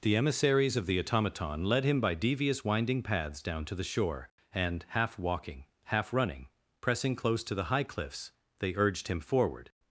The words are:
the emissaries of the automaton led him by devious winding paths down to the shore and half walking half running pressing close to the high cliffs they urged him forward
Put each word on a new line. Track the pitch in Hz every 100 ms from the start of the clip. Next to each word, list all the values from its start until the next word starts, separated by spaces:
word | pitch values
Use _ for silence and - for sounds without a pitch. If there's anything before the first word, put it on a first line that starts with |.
the | 107
emissaries | 107 147 139 143 135 135 117
of |
the | 90 92
automaton | 87 113 104 - 80 76
led | 95 123
him | 135 143
by | 104
devious | 80 113 135 139 131
winding | 104 107 117 131
paths | 107 98 76 73
down | - 80
to | 80
the | 90
shore | 92 - 92 69 - _ _
and | 98 90 85 -
half | 113 113 -
walking | 87 87 - 69 - _
half | - 107 104
running | 127 113 67 65 _ _ _
pressing | - 117 135
close | 123 113 113
to | -
the | 98
high | 90 131
cliffs | 143 - 71 - - _ _ _
they | 95
urged | 92 104 90 -
him | 87
forward | - 131 101 60 60 _ _